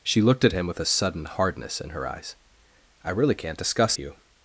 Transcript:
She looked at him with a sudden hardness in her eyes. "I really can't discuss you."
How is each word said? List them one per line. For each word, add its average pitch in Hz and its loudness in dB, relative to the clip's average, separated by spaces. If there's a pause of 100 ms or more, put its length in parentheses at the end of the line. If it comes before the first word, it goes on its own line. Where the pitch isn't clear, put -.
She - 4
looked 127 6
at 123 6
him 90 -2
with 87 -8
a 82 -4
sudden 87 0
hardness 76 -4
in - -10
her 65 -6
eyes. - -10 (680)
"I 82 -4
really 117 2
can't - -6
discuss - 2
you." 69 -10 (280)